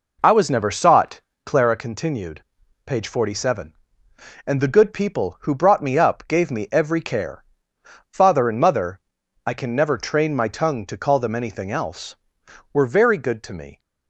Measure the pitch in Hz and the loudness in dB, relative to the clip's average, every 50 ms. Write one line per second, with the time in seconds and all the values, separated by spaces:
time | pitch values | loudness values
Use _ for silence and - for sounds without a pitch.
0 | _ _ _ _ - 165 220 220 180 - 139 113 101 104 - - - 175 156 120 | _ _ _ _ 2 4 4 4 2 2 0 0 0 -2 -2 2 4 6 6 6
1 | - - - - _ _ _ _ _ - - 139 123 117 113 107 - 117 110 - | 4 2 -8 -20 _ _ _ _ _ 0 2 4 4 4 2 0 -4 -10 -8 -6
2 | - 165 147 113 92 82 78 - _ _ _ _ _ _ _ _ _ - 143 117 | -6 -4 -4 -4 -8 -10 -12 -14 _ _ _ _ _ _ _ _ _ -6 -6 -6
3 | 107 - - 127 113 104 104 - - 127 123 - 78 80 _ _ _ _ _ _ | -6 -4 -2 -2 -2 -2 -4 -4 -2 -2 -2 -4 -8 -16 _ _ _ _ _ _
4 | _ _ _ _ - - - - - - 143 131 139 139 - 214 214 202 - - | _ _ _ _ -20 -20 -20 -12 -6 -4 -2 0 0 2 4 4 4 4 0 -6
5 | 202 202 _ 131 101 90 - _ - 156 143 135 165 190 202 - - 135 127 156 | -6 -4 _ -4 -6 -6 -8 _ -6 -6 -2 2 4 4 4 4 0 -2 2 2
6 | 170 127 - _ - - 156 170 175 170 135 107 104 - - 151 160 151 165 165 | 2 2 0 _ -6 -2 0 0 0 -2 -4 -6 -6 -2 -2 -2 0 0 -4 -4
7 | 160 - 135 110 90 69 67 - _ _ _ _ _ _ _ _ _ - - - | -4 -4 -4 -4 -4 -6 -10 -16 _ _ _ _ _ _ _ _ _ -20 -20 -20
8 | _ _ _ - 190 190 170 143 120 117 110 117 151 185 156 110 90 87 95 _ | _ _ _ 4 4 4 4 4 0 0 0 2 2 2 2 2 -4 -4 -8 _
9 | _ _ _ _ _ _ _ _ _ 120 123 - 139 120 117 131 156 151 139 113 | _ _ _ _ _ _ _ _ _ -8 -6 -6 -6 -4 0 0 0 0 0 -4
10 | - - - 151 156 156 147 127 117 107 - - 165 160 143 117 98 - 110 101 | -4 -4 -2 -2 0 0 -2 -2 -2 -4 -4 -4 -4 -2 -2 -4 -8 -10 -12 -6
11 | - 143 143 135 120 110 110 120 123 110 - - 95 95 113 160 131 80 - - | 0 0 0 0 0 -4 -6 -6 -8 -8 -8 -10 -8 -6 -6 -6 -6 -8 -10 -14
12 | - - - _ _ _ _ _ _ - - - _ _ _ 147 139 120 123 196 | -18 -18 -20 _ _ _ _ _ _ -20 -20 -20 _ _ _ 0 0 2 2 2
13 | 233 240 214 156 131 131 117 107 - - 104 82 73 71 - _ _ _ _ _ | 4 4 2 0 -2 -6 -6 -6 -8 -14 -14 -14 -14 -16 -18 _ _ _ _ _
14 | _ | _